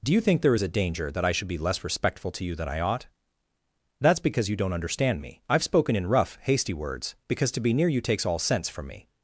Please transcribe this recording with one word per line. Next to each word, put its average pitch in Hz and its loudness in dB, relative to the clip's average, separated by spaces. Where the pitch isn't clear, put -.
Do 117 2
you 208 6
think 196 4
there 131 6
is 107 4
a 95 0
danger 85 0
that 90 -2
I 90 2
should - -4
be 87 -4
less 85 -2
respectful - -4
to - -8
you 85 -4
than 78 -4
I 78 -4
ought? 101 -2
That's 170 4
because 117 0
you 104 0
don't 95 0
understand 87 -2
me. - -14
I've 143 4
spoken 151 2
in 92 0
rough, 110 2
hasty 135 0
words, 71 -6
because 127 0
to - -4
be 113 2
near 165 2
you 131 0
takes - -2
all 85 0
sense 101 -2
from 71 -10
me. 52 -16